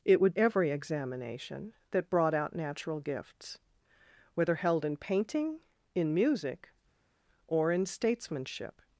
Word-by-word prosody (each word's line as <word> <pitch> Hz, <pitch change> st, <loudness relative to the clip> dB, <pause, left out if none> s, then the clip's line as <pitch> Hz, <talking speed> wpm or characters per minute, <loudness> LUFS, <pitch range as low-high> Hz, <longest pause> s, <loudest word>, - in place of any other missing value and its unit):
It 190 Hz, -, +8 dB
would 190 Hz, -2 st, +6 dB
every 200 Hz, -7 st, +5 dB
examination 140 Hz, -, -6 dB, 0.2 s
that 185 Hz, -2 st, 0 dB
brought 165 Hz, -3 st, +4 dB
out 150 Hz, -1 st, 0 dB
natural 155 Hz, -1 st, -5 dB
gifts, 145 Hz, -2 st, -8 dB, 0.8 s
whether 170 Hz, 0 st, +3 dB
held 165 Hz, -2 st, +1 dB
in 150 Hz, -1 st, -1 dB
painting, 300 Hz, -, -1 dB, 0.4 s
in 160 Hz, -3 st, +2 dB
music, 195 Hz, -, +1 dB, 0.8 s
or 160 Hz, +1 st, +3 dB
in 185 Hz, +2 st, +2 dB
statesmanship. 195 Hz, -, -3 dB
165 Hz, 120 wpm, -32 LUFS, 150-195 Hz, 0.8 s, It